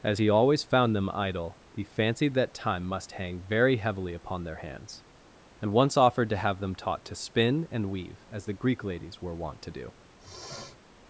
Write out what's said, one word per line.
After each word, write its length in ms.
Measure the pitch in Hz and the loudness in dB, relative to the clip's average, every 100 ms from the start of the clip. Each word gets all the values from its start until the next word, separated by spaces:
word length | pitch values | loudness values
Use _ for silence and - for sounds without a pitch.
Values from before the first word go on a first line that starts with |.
As 160 | 107 104 | 0 2
he 120 | 107 | 6
always 340 | 104 131 151 | 6 6 4
found 320 | - 127 120 | 2 2 4
them 140 | 104 98 | 2 0
idle, 460 | 98 98 90 82 - - | -2 -4 -4 -8 -12 -12
he 140 | - | -10
fancied 500 | 98 - 110 117 147 | -6 0 0 2 2
that 200 | 127 120 | 2 0
time 300 | - 110 90 | -2 -4 -2
must 300 | 90 92 - | -4 -6 -6
hang 280 | - 90 90 | -8 -8 -8
very 360 | 92 107 127 123 | -2 4 4 4
heavily 360 | 110 98 92 | 0 -2 -6
upon 320 | 85 - 92 | -6 -6 -6
their 120 | 82 78 | -6 -8
hands, 460 | 80 67 - - - - - - - - | -10 -12 -14 -18 -20 -20 -20 -20 -20 -6
and 120 | 107 | 2
once 260 | 107 139 143 | 4 6 6
offered 320 | 123 - 113 | 6 4 0
to 60 | 101 | 0
have 240 | 101 95 | 0 -2
them 160 | 98 92 | -4 -4
taught 280 | - 87 - | -4 -6 -8
to 100 | - | -12
spin 500 | - 117 117 147 165 | -2 2 4 2 -2
and 180 | 123 98 | -4 -4
weave, 340 | 95 85 - - | -4 -8 -14 -12
as 160 | 107 101 | -10 -8
the 80 | |
Greek 300 | 98 127 123 | 0 0 0
ladies 360 | 101 85 82 - | -2 -6 -10 -10
were 140 | 90 | -8
wont 260 | 85 80 64 | -6 -8 -8
to 100 | - | -12
do. 220 | 65 60 - - - - - - - - - - - | -10 -12 -14 -20 -20 -20 -16 -14 -14 -14 -20 -20 -20